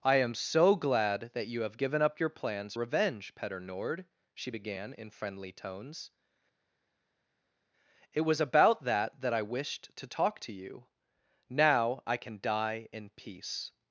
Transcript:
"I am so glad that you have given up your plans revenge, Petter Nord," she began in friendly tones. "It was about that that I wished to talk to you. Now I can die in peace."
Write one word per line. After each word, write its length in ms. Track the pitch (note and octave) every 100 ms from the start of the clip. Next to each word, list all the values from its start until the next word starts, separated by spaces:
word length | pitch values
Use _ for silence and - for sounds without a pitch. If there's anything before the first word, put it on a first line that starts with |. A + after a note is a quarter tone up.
"I 120 | C3+
am 180 | C3+ A#2+
so 420 | A2+ - D#3+ F3+
glad 560 | G3 C#3+ A#2+ G#2 G2+ A#2
that 120 | A#2+
you 160 | A2 A#2
have 160 | A2 A#2+
given 240 | C3+ D3+
up 180 | D3+ -
your 100 | D#3+
plans 440 | - B2 G#2 G#2
revenge, 600 | A#2+ A#2 D3+ G#3 A2 -
Petter 240 | - G#2+ F#2+
Nord," 460 | F#2 F#2 A#2 E3+ F#3 _ _
she 160 | - -
began 440 | A2+ G#2 F#2+ G#2+
in 160 | C#3 A2
friendly 420 | - G#2 F#2+ F#2+
tones. 580 | - G2 F#2+ B2+ D#3+ - _ _ _ _ _ _ _ _ _ _ _ _ _ _ _ _ _ _ _ _
"It 80 | D3+
was 180 | D#3+ D3+
about 440 | C#3 D3+ F#3+ A3+
that 360 | B2+ G#2+ G#2+ -
that 140 | B2+
I 80 | A2+
wished 540 | G#2+ B2 D3 - - -
to 100 | C3
talk 320 | - F#3 -
to 120 | -
you. 360 | G2 F#2+ - B2+ _ _ _ _ _ _
Now 540 | C3 D#3 C3 A#2 C3 -
I 120 | A#2+
can 200 | B2 G#2
die 480 | A#2+ G#2+ A2 A2+ A2
in 180 | A2+ G#2
peace." 640 | - - F2+ - - - _ _